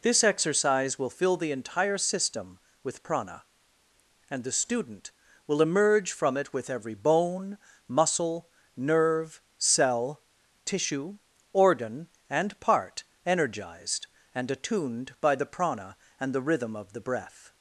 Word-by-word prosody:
This 235 +1 +6
exercise 140 - +3
will 130 -2 -3
fill 180 +6 +1
the 165 -3 -3
entire 180 +9 -1
system 115 - 0 0.2
with - - -9
prana, - - -5 0.9
and 135 -3 -6
the 130 - -6
student 210 - -2 0.3
will 150 +1 +1
emerge 205 +4 +4
from 145 -5 0
it 140 - -5
with 130 -1 -5
every 115 -4 -6
bone, 175 - +1 0.3
muscle, 165 +3 +1 0.3
nerve, 160 +3 +1 0.2
cell, 125 +4 +3 0.4
tissue, 175 -1 -3 0.3
organ 165 - +3 0.2
and 205 +2 -2
part 225 - +1 0.2
energized 110 - -2 0.3
and 125 +1 -3
attuned 135 - -4
by 150 -2 +4
the 145 - -3
prana 110 - -4 0.2
and 135 0 -3
the 135 - -1
rhythm 130 -6 -1
of 105 -1 -13
the 120 - -10
breath. 125 -5 -7
155 Hz, 130 wpm, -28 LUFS, 125-180 Hz, 0.9 s, This